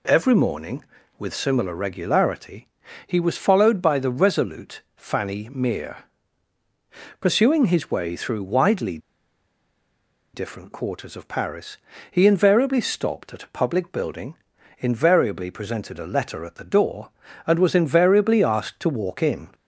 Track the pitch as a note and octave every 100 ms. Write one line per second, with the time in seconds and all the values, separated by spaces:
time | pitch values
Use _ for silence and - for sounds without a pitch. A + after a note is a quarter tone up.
0 | - D#3 B3+ A3 G#2+ D2+ D#2+ C3+ _ _
1 | _ _ G2+ - C#3+ C3 F#2+ E2+ G2 F2+
2 | F2 E3 D3 E2 - G2+ _ _ - -
3 | - F3 E3+ - - F#3+ G#3+ G3+ F3 C#3+
4 | B2+ B2 G3 E3 A2 A#2 G3+ - _ _
5 | - B2+ G2+ G2+ A2 C3 B2+ F#2 D2+ -
6 | _ _ _ _ _ _ _ _ _ -
7 | - - F#3 - A3+ D#4+ G#3+ E3+ - G#2
8 | F2 F2 - G#2+ F#2+ A#2+ D#3+ G3+ G#2+ E2
9 | _ _ _ _ _ _ _ _ _ _
10 | _ _ _ - F#2 - F2+ - A2 F2+
11 | F2+ F2+ - C#3+ F#2+ E2+ - - _ -
12 | - - G3 F#3+ G3+ G#3 C4+ C4+ - -
13 | - D2 - - - - B2+ E3+ E3 -
14 | E2+ D#2+ A2+ - _ _ _ _ B2 A2+
15 | D#3+ F3+ A#2 F2+ F2+ - G2+ A2+ - E2
16 | E2 B2+ - D#2+ E2 - F#2 G3+ C#3 G2
17 | - _ - - - E3 F3 F3+ D#3 E3
18 | F3+ G3+ G3+ A3+ C3+ G#2+ - _ E3 B2
19 | F#2+ - D#3 E2+ E2 _